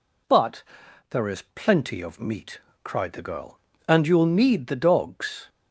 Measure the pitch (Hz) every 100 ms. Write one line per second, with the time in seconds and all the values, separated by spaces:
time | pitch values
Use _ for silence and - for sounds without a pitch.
0 | _ _ _ 240 113 - _ - - -
1 | _ 135 104 95 - - - 180 - 95
2 | 87 - 113 104 - - _ _ - 123
3 | 90 - 87 78 - _ _ _ - 165
4 | 151 175 165 175 262 202 123 135 165 160
5 | 69 - - - - _ _